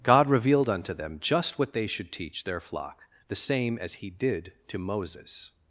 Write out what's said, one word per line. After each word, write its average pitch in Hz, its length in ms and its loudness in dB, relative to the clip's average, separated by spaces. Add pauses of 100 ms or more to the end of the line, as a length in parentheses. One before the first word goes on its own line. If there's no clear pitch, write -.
God 139 260 8
revealed 135 380 4
unto 101 260 -2
them 78 260 -8
just - 400 0
what 139 140 0
they 110 120 -2
should 95 260 -8
teach - 320 -10
their 90 160 -6
flock, 71 440 -10 (240)
the 104 80 -6
same 123 420 0
as 90 180 -8
he 101 140 -12
did 92 440 -4 (140)
to 98 120 -8
Moses. 92 720 -8 (200)